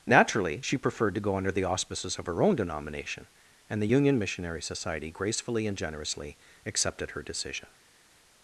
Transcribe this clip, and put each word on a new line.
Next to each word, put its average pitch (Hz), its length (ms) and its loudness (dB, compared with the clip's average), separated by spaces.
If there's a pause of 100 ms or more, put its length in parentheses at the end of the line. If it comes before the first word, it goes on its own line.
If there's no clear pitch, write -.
Naturally 127 540 6
she 139 160 0
preferred 104 380 0
to 110 60 -2
go 101 140 0
under 95 160 0
the 95 140 0
auspices 92 520 -2
of 85 80 -8
her 87 160 0
own 190 140 6
denomination, 76 720 -4 (400)
and 107 140 -2
the 104 60 0
Union 139 340 6
Missionary 87 420 -4
Society 80 480 -6
gracefully 110 560 -2
and 98 120 -2
generously 76 600 -6 (280)
accepted 90 460 -2
her 76 100 -8
decision. - 460 -8 (760)